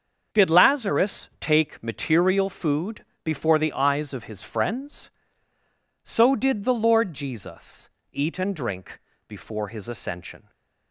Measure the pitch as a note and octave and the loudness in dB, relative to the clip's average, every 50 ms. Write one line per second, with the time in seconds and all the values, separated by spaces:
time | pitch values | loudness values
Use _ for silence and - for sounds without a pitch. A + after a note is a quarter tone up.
0 | _ _ _ _ _ _ _ G#3+ F#3+ - D#3+ F3 G3 B3 C#4+ C4+ A3 G3+ D3 D3 | _ _ _ _ _ _ _ 4 4 6 8 8 8 6 4 2 -2 0 0 0
1 | F#3 G#3 - - - - _ _ - - D#3 D#3 D3+ - - - - A#2 A2+ - | 0 0 -2 -12 -14 -18 _ _ -2 2 2 2 2 0 -6 -8 -8 -8 -6 -6
2 | - - D#3 E3 F3+ F#3 G3 G3 F#3+ G3 - - - D3+ C#3+ D3+ E3+ G#3 A3 - | -2 2 2 4 4 4 2 2 0 -2 -4 -4 -2 0 0 0 -2 -6 -10 -12
3 | - _ _ _ _ D#3+ D#3 - - D#3 D#3+ D3+ D#3 D#3+ - B2+ C#3 C#3+ C#3 D3 | -18 _ _ _ _ -6 -6 0 4 4 4 4 4 0 0 0 0 2 2 0
4 | D3+ C#3 - B2 - - G#2+ - - - - A2+ A2 C#3+ A3 C4 C#4 D4 - - | -4 -6 -8 -8 -8 -10 -12 -12 -14 -6 -2 0 0 0 0 -4 -8 -12 -16 -18
5 | - - _ _ _ _ _ _ _ _ _ _ _ _ _ _ _ _ _ _ | -18 -20 _ _ _ _ _ _ _ _ _ _ _ _ _ _ _ _ _ _
6 | _ - - - A3+ C4 C4+ G#3+ A#3 C4+ C4 G#3 G3 B3+ B3 A3+ G#3 A3+ A3+ A3 | _ -6 4 4 4 4 4 2 2 0 0 0 0 -2 0 2 2 4 4 4
7 | A3+ F#3 D3 - C#3+ C3+ B2 G#2+ - F#2 E2 - - - - - - _ _ _ | 2 -2 -6 -6 -6 -6 -6 -6 -8 -10 -12 -12 -16 -16 -16 -18 -20 _ _ _
8 | _ _ _ C3+ C#3+ E3 - - F#3 G3+ F#3+ D#3+ C3 A2 F#2+ F#2 F#2 - - - | _ _ _ -2 -2 -2 -2 -2 -4 -4 -2 -2 -4 -4 -4 -6 -10 -16 -18 -18
9 | _ _ _ _ _ _ G#2+ F#2+ - - A2 G#2+ G#2 G2+ A2+ A2 G2 A#2 A#2+ - | _ _ _ _ _ _ -14 -14 -10 -8 -6 -6 -6 -4 -6 -8 -8 -8 -8 -6
10 | - G#2 F2 F2+ E2+ - - D#2+ _ _ _ _ _ _ _ _ _ _ | -6 -6 -6 -8 -10 -14 -18 -18 _ _ _ _ _ _ _ _ _ _